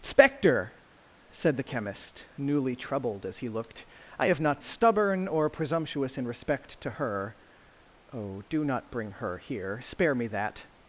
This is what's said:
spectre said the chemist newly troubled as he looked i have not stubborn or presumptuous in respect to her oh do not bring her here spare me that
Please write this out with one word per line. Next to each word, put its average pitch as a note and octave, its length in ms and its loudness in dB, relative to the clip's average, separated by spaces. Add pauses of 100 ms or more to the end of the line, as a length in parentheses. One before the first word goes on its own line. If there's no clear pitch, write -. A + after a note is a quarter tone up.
spectre E3+ 680 6 (580)
said D3 260 0
the B2+ 80 -4
chemist - 640 -6 (100)
newly C#3 400 0
troubled B2 480 -4
as F#2 140 -6
he B2 100 -6
looked A2 360 -8 (360)
i - 60 4
have E3+ 120 4
not D3 240 2
stubborn G3+ 680 4
or D#3 220 2
presumptuous D3 720 -2
in B2+ 100 -2
respect - 540 -4
to C#3+ 100 -4
her G#2 460 -2 (760)
oh G2+ 380 -8
do D#3 120 0
not C#3 300 -2
bring A2 200 -6
her F#2 260 -4
here G2+ 420 -6
spare D3+ 340 0
me A#2+ 120 0
that G#2 400 -4 (240)